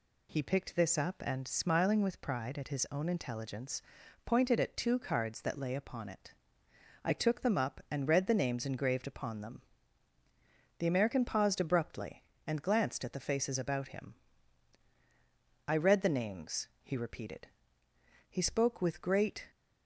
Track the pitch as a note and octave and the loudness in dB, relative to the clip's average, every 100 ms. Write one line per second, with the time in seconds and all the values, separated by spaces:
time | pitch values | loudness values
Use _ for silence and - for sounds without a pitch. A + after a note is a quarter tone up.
0 | _ _ _ D#3 C#3 F#3+ - - E3 - | _ _ _ -4 0 -2 0 0 2 2
1 | D3+ - - C3 C3 - - E3 F#3+ G#3+ | -2 -4 -4 -4 -4 -4 0 2 4 2
2 | G3 - - B2 A2+ C#3 C3+ C#3 - C#3+ | 0 -2 -4 -4 -4 -6 -6 -4 -4 -2
3 | D#3+ F3 - A2 A2 G#2 C3+ - - - | -2 -2 -4 -6 -6 -8 -8 -10 -12 -20
4 | - - - A#3 B3+ G#3+ - - A#3+ B3 | -20 -18 0 2 4 2 2 0 0 0
5 | - C#3 A2+ A2+ - - C3 C3+ - A#2+ | 0 0 0 -4 -4 -4 -4 -4 -6 -10
6 | G2+ F#2+ - - _ _ _ _ - - | -8 -12 -16 -20 _ _ _ _ -20 -6
7 | - D#3+ A#3 A#3+ B3 E3+ C3 - - D3 | -2 2 0 2 0 2 0 -4 -6 -2
8 | C3+ E3 F#3+ A3 B2+ A#2+ C#3 B2+ C3 B2+ | 4 4 6 2 2 0 -2 0 0 0
9 | - - B2 G#2+ G#2+ A#2+ _ _ _ _ | -4 -6 -8 -6 -10 -12 _ _ _ _
10 | _ _ _ _ _ _ _ _ E3+ F3+ | _ _ _ _ _ _ _ _ 2 4
11 | A3 C4 A#3+ G#3+ G#3 F3+ E3 F3 D#3 - | 4 4 2 2 2 2 2 2 2 -6
12 | F#2+ - _ _ - D#3 F#3 A3 G3+ - | -8 -10 _ _ -4 -4 0 0 0 -4
13 | B2 C#3 - C#3 C#3 C3 B2 C#3 C3+ - | -6 -6 -4 -2 -2 -4 -2 -4 -4 -12
14 | - - _ _ _ _ _ _ _ _ | -14 -20 _ _ _ _ _ _ _ _
15 | _ _ _ _ _ _ - D#3 F3 G3+ | _ _ _ _ _ _ -2 2 6 6
16 | F#3 C3+ A2 F#2 D#2 - - _ - C3 | 4 2 -2 -6 -8 -10 -10 _ -6 -4
17 | A#2 - G#2+ - - _ _ _ _ _ | -4 -8 -10 -10 -16 _ _ _ _ _
18 | _ - _ - F3 - A#3 - F3 - | _ -20 _ -2 0 2 2 2 -2 -2
19 | - G3 G#3 - - _ _ _ | 0 2 2 -2 -16 _ _ _